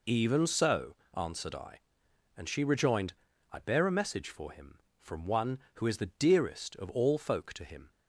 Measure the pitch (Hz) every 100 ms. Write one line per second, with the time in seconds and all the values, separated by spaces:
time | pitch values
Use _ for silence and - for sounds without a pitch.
0 | - 117 113 143 165 - 165 92 60 -
1 | _ - 82 85 82 76 - - _ _
2 | _ _ _ - 85 - 143 143 143 110
3 | 95 - _ _ _ - - 135 190 185
4 | 202 98 - - 76 - 71 - _ _
5 | - 80 85 110 120 131 - - 113 107
6 | 98 _ 151 185 101 - - - 92 -
7 | 131 151 - 101 - - 76 76 73 _